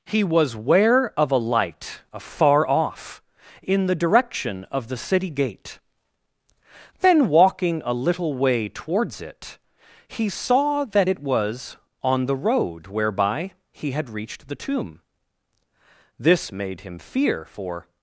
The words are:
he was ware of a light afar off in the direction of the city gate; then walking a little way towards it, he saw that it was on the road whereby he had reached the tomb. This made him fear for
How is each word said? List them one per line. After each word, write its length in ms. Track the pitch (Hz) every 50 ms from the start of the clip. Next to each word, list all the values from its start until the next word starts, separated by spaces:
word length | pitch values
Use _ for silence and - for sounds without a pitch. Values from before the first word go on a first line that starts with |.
| _
he 180 | - - 220 208
was 320 | 175 160 165 156 131 117
ware 600 | 107 110 127 165 190 208 226 240 262 269 - _
of 140 | - 151 131
a 60 | 139
light 640 | 127 113 113 120 113 101 85 82 _ - - - - _ _
afar 560 | - 104 - - - - 165 143 143 147 151
off 540 | - 139 156 156 110 - - - - - - _ _ _ _ - - - -
in 240 | - - 190 196 190
the 100 | 180 185
direction 720 | 151 170 165 190 240 254 - - - - 120 98 95 92 _
of 160 | - 135 117
the 100 | 113 127
city 320 | 120 - - 190 185 180 180
gate; 500 | 147 135 139 120 - _ _ - - _ _ _ _ _ _ _ _ _ _ _ _ _ _ _ _ _ _ _ - - - - _ _
then 280 | - 370 349 311 269
walking 560 | 170 147 160 180 185 - - 190 175 165 160 -
a 80 | 123 123
little 400 | 123 127 165 175 - 180 156 139
way 340 | 127 135 131 127 117 110
towards 540 | 101 _ - - 156 170 208 233 160 - -
it, 380 | 85 76 - _ - - - _ _ _ _ _ _ - - - _
he 200 | _ - - 220
saw 580 | 208 - - - - 247 269 285 294 294 285 285
that 240 | 214 - 208 185
it 120 | 185 190 175
was 580 | 143 139 131 113 104 104 117 123 - - - _ _ _ _ _
on 260 | - 131 131 127 127
the 100 | 127 135
road 500 | 131 143 214 262 254 131 87 82 85 78
whereby 680 | 90 98 107 107 110 101 98 98 101 110 139 175 - _ _ _ _
he 180 | _ - - 143
had 180 | 127 151 147 123
reached 380 | 107 107 107 - - - -
the 80 | - 143
tomb. 460 | - - - 277 262 123 82 78 80 _ _ _ _ _ _ _ _ _ _ _ _ _ _ _ _ _ _ _ _ _ _ _
This 360 | - 117 156 180 170 - -
made 280 | - 98 101 95 95 90
him 160 | - 92 90
fear 460 | 87 - - - 254 285 254 113 82
for 460 | 80 - - - 98 90 87 87 - _ _ _